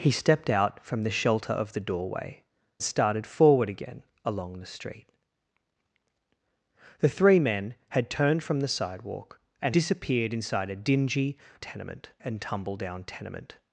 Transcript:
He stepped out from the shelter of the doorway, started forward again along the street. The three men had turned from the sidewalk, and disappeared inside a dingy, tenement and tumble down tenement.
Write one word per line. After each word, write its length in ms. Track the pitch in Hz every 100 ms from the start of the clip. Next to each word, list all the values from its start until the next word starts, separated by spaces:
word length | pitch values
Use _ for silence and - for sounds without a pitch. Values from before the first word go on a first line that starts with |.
He 80 | 147
stepped 400 | - - 156 -
out 340 | 104 104 -
from 200 | - 117
the 80 | 107
shelter 420 | 104 120 110 -
of 200 | - 107
the 60 | 107
doorway, 640 | 98 90 95 - - - _ _ _ _
started 460 | - - 107 107 107
forward 400 | - 156 135 104
again 340 | 98 - 117 _ _
along 340 | 117 101 90 92
the 80 | 92
street. 400 | - - - _ _ _ _ _ _ _ _ _ _ _ _ _ _ _ _ _ _ - _
The 100 | 147
three 300 | - 196 185
men 380 | 135 101 101 - _
had 200 | 131 120
turned 320 | - 143 160
from 160 | - 143
the 80 | 139
sidewalk, 760 | - 90 92 107 98 - - _ _
and 140 | 139
disappeared 600 | 170 160 196 - 123 113
inside 380 | 117 107 104 98
a 40 |
dingy, 600 | 98 107 139 135 135 139 143 - -
tenement 560 | - 104 95 90 - _
and 160 | 131 107
tumble 360 | - 101 95 98
down 260 | 95 90
tenement. 560 | 92 - 98 90 87 - _